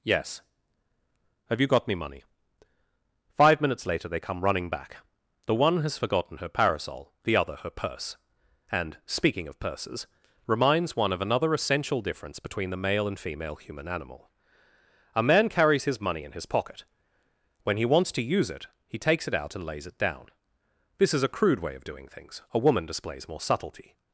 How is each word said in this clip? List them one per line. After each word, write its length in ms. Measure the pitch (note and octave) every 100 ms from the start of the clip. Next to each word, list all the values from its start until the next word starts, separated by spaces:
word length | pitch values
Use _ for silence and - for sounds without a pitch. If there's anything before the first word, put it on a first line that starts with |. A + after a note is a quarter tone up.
"Yes." 380 | A2 F2+ - - _ _ _ _ _ _ _ _ _ _ _
"Have 120 | A2+
you 60 | C3+
got 200 | B2+ -
me 80 |
money?" 280 | F#2 D2+ C#2 _ _ _ _ _ _ _ _ _ _ _
Five 260 | - D3+ D#3
minutes 240 | D3 A#2+
later 220 | F#2+ E2+ E2+
they 120 | E2+
come 220 | - F2+
running 260 | F#2+ F#2 F2
back; 280 | D#2 C2+ - _ _ _ _
the 100 | -
one 260 | A2+ D3 F3
has 160 | D3+ -
forgotten 400 | A2 F#2+ - D2+
her 120 | F2
parasol, 640 | - G#2+ D2+ - C2+ C#2+ _
the 120 | -
other 220 | G#2+ E2 D2
her 120 | E2+
purse. 480 | - F2+ - - - _ _ _ _ _
And 260 | F#2+ E2 -
speaking 420 | - - E3 G2+ D2+
of 120 | -
purses, 480 | F#2 D2 - - - _ _ _ -
reminds 480 | A2+ C3 D#3+ E3+
one 180 | - G2+
of 80 | F2+
another 320 | G2 A#2+ D#3+
essential 480 | D3+ - C#3 - C3
difference 380 | F#2 - D2+ -
between 300 | - - F#2
the 80 | F#2
male 300 | F#2+ G#2 G#2
and 120 | G2
female 360 | F2 D2+ D#2+
human 320 | D2+ - D2 D#2
animal. 420 | F2 C2 B1+ _ _ _ _ _ _ _ _ _
A 80 | A2+
man 260 | A#2+ F3+ A3
carries 340 | - D#3 C#3+
his 180 | - A#2+
money 240 | F#2+ D#2+
in 80 | D2
his 140 | E2+ -
pocket. 380 | A#2+ - - - _ _ _ _ _ _ _
When 120 | - G#2
he 80 |
wants 280 | A#2 D#3 F#3
to 100 | -
use 280 | A#2+ F#3+ A2
it, 180 | C#2 - _ _
he 100 | A2+
takes 300 | - D#3+ -
it 60 |
out 200 | E2+ D2
and 100 | F#2+
lays 220 | E2 D2+ D#2
it 120 | _
down. 280 | F#2+ C2+ A1 _ _ _ _ _ _ _
This 160 | G3
is 80 | C#3+
a 60 | B2+
crude 320 | - G#3 A#2
way 160 | D#2+ C2+
of 80 |
doing 240 | E2 C#2 C2+
things, 340 | - C#2+ - _
a 60 | A#2
woman 280 | C3+ G#2+ D#2+
displays 420 | D#2+ E2 C2+ -
more 120 | D#2
subtlety. 560 | - A#2 D#2 - - _ _